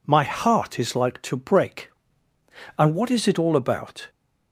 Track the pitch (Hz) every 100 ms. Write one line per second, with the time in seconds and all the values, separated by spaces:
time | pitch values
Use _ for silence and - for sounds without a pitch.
0 | - 151 135 - 233 220 - - 120 123
1 | 127 - - 135 - 190 131 - - _
2 | _ _ _ _ _ - - - 151 160
3 | 247 247 208 175 165 151 123 95 - -
4 | - _ _ _ _